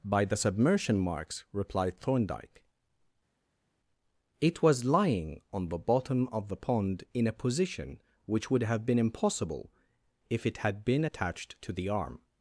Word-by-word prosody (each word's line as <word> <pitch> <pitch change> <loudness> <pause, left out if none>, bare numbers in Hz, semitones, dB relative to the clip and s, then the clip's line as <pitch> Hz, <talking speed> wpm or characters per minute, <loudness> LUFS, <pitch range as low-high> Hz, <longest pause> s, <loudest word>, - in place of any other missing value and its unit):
"By 100 0 +3
the 105 +2 -1
submersion 110 - +3
marks," 85 -4 -4
replied 95 -2 -2
Thorndyke. 115 -9 -2 1.8
"It 165 +2 +3
was 150 -7 +6
lying 125 - +2
on 90 -4 -4
the 85 - -3
bottom 130 - +1
of 105 -2 -4
the 95 - -6
pond 100 -7 -1
in 120 -2 +2
a 110 - -2
position 145 +9 -2 0.2
which 110 +4 -2
would 125 -3 +4
have 115 0 -1
been 120 -1 +4
impossible 200 - -1 0.6
if 115 0 -2
it 115 - -1
had 105 -1 -2
been 135 +7 +3
attached 95 - -5
to - - -8
the 90 +2 -4
arm." 105 -3 -3
110 Hz, 150 wpm, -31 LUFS, 95-130 Hz, 1.8 s, was